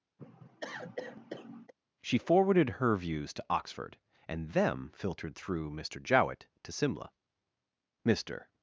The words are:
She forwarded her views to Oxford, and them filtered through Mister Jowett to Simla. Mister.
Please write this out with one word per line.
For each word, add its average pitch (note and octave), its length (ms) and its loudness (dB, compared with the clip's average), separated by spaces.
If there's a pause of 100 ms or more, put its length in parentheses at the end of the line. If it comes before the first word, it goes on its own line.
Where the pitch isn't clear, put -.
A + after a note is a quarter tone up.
(2000)
She - 160 0
forwarded F3+ 540 6
her A#2 240 2
views D#2+ 400 -4
to - 140 -8
Oxford, - 480 -4 (300)
and D#2+ 240 -6
them D2+ 420 0
filtered E2 420 -6
through D#2+ 360 -4
Mister D2+ 280 -8
Jowett C#2+ 480 2 (160)
to - 80 -14
Simla. G2+ 400 -2 (960)
Mister. F#2+ 440 2 (140)